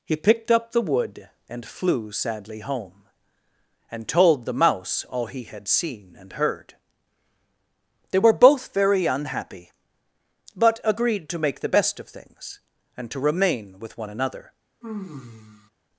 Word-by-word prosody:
He 155 Hz, -, -1 dB
picked 220 Hz, +8 st, +2 dB
up 230 Hz, 0 st, +2 dB
the 235 Hz, -, +2 dB
wood, 140 Hz, -, -3 dB, 0.2 s
and 120 Hz, 0 st, -10 dB
flew 125 Hz, -, -2 dB
sadly 110 Hz, 0 st, -5 dB
home, 100 Hz, -6 st, -8 dB, 0.8 s
and 115 Hz, -1 st, -9 dB
told 165 Hz, -6 st, +4 dB
the 125 Hz, -, -4 dB
mouse 120 Hz, -, +1 dB
all 125 Hz, -2 st, -5 dB
he 130 Hz, +1 st, -9 dB
had 105 Hz, -3 st, -14 dB
seen 105 Hz, -, -1 dB
and 95 Hz, 0 st, -19 dB
heard. -, -, -3 dB, 1.4 s
They 190 Hz, -, +3 dB
were 225 Hz, +3 st, +7 dB
both 255 Hz, +3 st, +6 dB
very 195 Hz, -2 st, +2 dB
unhappy, 130 Hz, -, -5 dB, 0.8 s
but 230 Hz, 0 st, +3 dB
agreed 215 Hz, -6 st, -1 dB
to 170 Hz, -, -4 dB
make 150 Hz, -5 st, -2 dB
the -, -, -3 dB
best -, -, +2 dB
of -, -, -13 dB
things -, -, -14 dB, 0.4 s
and 125 Hz, -2 st, -9 dB
to 135 Hz, +2 st, -7 dB
remain 150 Hz, -, 0 dB
with 115 Hz, -1 st, -13 dB
one 110 Hz, -2 st, -8 dB
another. 130 Hz, +6 st, -6 dB
135 Hz, 145 wpm, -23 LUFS, -, 1.4 s, were